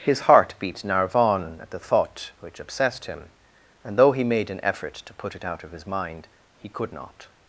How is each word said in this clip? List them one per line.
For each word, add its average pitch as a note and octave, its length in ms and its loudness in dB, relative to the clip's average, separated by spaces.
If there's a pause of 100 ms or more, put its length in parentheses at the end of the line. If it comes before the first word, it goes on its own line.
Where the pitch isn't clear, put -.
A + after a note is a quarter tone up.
His C#3 180 2
heart A2+ 360 6
beat F#2 200 -8
narvon F#2+ 840 0
at - 120 -16
the F#2 60 -10
thought - 640 -2
which F2 180 -16
obsessed B2 460 -4
him, D#2 240 -12 (560)
and G#2+ 140 -2
though C#3 140 10
he C3 120 0
made A#2 240 2
an G2 160 -8
effort E2+ 300 -2
to - 180 -18
put - 240 -10
it F#2 80 -12
out E2+ 180 -8
of D#2+ 100 -16
his E2 140 -14
mind F2 400 -6 (300)
he G#2 140 -16
could - 240 -8
not. - 340 -16 (220)